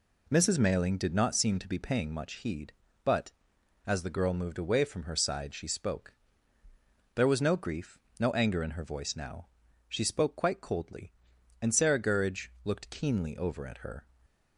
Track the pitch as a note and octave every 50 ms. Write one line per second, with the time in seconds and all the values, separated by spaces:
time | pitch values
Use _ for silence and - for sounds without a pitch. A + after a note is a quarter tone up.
0 | _ _ _ _ _ _ C3+ E3 F3 - F#3+ D3 A2+ F#2+ F#2+ F#2 F2 F#2 F#2+ F#2
1 | F#2+ F2 D#2+ G2+ A2+ B2 - - - A2+ G2 F#2 - - F#2+ - - - C3+ A#2+
2 | E2 D#2 D#2+ D#2 C#2 - - - - A#2+ F2+ D2+ D2 - _ _ _ _ _ _
3 | _ - A#2+ D#2 - - _ _ _ _ _ _ _ _ _ _ _ G2+ G2+ F2+
4 | E2 F2+ D#2 F#2+ F#2 F#2 F2+ F2 F2 E2+ D#2+ - E2+ E2 G#2+ C3+ C#3+ - - F#2+
5 | E2 E2+ D#2+ - - - D2 C#2+ C#2+ C#2+ - - - D#2 - - - G#2 E2 -
6 | _ - _ _ _ _ _ _ _ _ _ _ _ - - _ _ _ _ _
7 | _ _ _ - B2 C3+ C#3 B2+ C#3 D3+ F3+ F3+ - F2+ D#2 E2 - - - _
8 | _ _ _ - A2+ B2+ - A#2+ A2+ G#2+ F#2 E2+ D#2+ D#2+ C#2 F2 D#2 - D2+ C#2+
9 | C#2+ - - D2+ C#2+ B1+ - D#2+ - _ _ _ _ _ _ _ _ _ - B2
10 | A2+ - - - D3+ D3 - - - F3 - - - - G#2 E2+ D#2+ - - -
11 | - - _ _ _ _ _ _ _ _ _ _ - A#2 A2+ - D#3 D#3 D3 B2
12 | G2+ G#2+ G#2 G2+ G2 F#2+ F#2 - - - - - - G#2 G2+ - - - - -
13 | D#3 D3 B2 G2 E2+ D#2 - - F2+ F2 D2+ - C#2 C2 - - - - - C2+
14 | - _ _ _ _ _ _ _ _ _ _